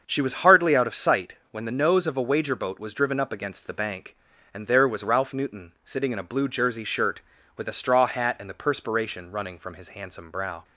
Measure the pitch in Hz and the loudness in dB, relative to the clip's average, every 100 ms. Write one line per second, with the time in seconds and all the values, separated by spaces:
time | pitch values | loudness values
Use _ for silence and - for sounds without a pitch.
0 | - - 131 - 180 185 170 135 120 - | -4 -2 -2 4 8 8 8 4 2 0
1 | 175 113 90 - _ 110 113 127 151 185 | 2 2 0 -18 _ -8 -4 0 2 2
2 | 165 135 123 147 143 113 98 95 107 - | 0 -4 0 0 0 -2 -4 -4 -10 0
3 | 139 135 135 104 101 90 - 95 107 92 | 0 2 -2 -4 -8 -8 -12 -6 -6 -6
4 | - _ _ _ _ 104 107 123 135 107 | -14 _ _ _ _ -12 2 4 4 0
5 | 104 123 135 135 139 104 87 _ - 135 | 2 2 2 -4 -6 -8 -16 _ -10 -4
6 | 131 107 92 127 139 123 123 113 107 - | -2 -4 -4 -2 -2 0 0 -2 -6 0
7 | 107 - _ _ _ - 107 - - 127 | -2 -2 _ _ _ -10 -8 -6 4 4
8 | 123 127 120 - 101 - 147 135 - 110 | 4 2 -2 -2 -10 -4 -2 -2 -2 -2
9 | 113 - 87 104 98 87 92 87 90 104 | -2 -8 -8 -6 -6 -8 -12 -12 -14 -12
10 | 95 - 85 92 95 87 _ | -12 -12 -10 -6 -6 -8 _